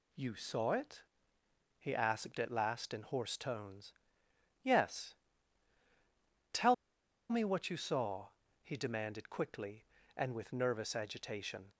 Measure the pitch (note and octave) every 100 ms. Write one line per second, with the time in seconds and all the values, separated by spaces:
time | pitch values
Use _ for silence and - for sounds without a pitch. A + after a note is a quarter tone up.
0 | _ - C3 G#2 - B2+ A2+ A3 D4 -
1 | - _ _ _ _ _ _ _ C#3+ C3
2 | A2 A2 - B2 A#2 A#2 G#2+ A#2 - A2
3 | G#2+ C3+ A2+ - C#3 A2+ G2+ G2 - _
4 | _ _ _ _ _ _ C4 A#3+ G#2+ -
5 | - - _ _ _ _ _ _ _ _
6 | _ _ _ _ _ - A#3 B3 _ _
7 | _ _ - A#3 G#3+ F#3 - F3 - C#3+
8 | A2 F#2+ G2 _ _ _ - C#3+ B2+ A2+
9 | G#2+ G#2 - - D#3+ - G2+ G#2+ _ -
10 | - - C3 A2+ G#2+ B2 B2+ A2 G#2+ A#2
11 | G#2 G#2 - G#2 G2 G2+ G2